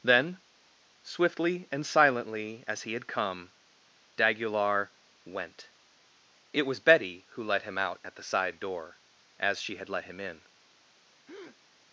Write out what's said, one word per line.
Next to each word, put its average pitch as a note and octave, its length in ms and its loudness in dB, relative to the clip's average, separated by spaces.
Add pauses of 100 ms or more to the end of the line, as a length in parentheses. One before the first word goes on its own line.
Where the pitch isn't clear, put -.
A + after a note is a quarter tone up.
Then C3 360 4 (640)
swiftly F3 680 0
and D3 140 -4
silently A#2 800 2
as G#2+ 160 -6
he A2 100 -6
had B2 140 -6
come, F#2 440 -4 (640)
d'Aguilar G#2 760 2 (340)
went. F2 460 -12 (840)
It D3 120 0
was C3 140 -4
Betty G2 520 4
who A#2+ 120 -8
let G2+ 200 0
him G2 140 -8
out F#2+ 260 -2
at F#2 120 -14
the G2+ 80 -16
side F2+ 360 -2
door, F2 400 -8 (400)
as G2 220 0
she G2 160 -8
had F#2+ 120 -12
let F#2+ 180 -6
him F2+ 140 -14
in. F2 220 -10 (1500)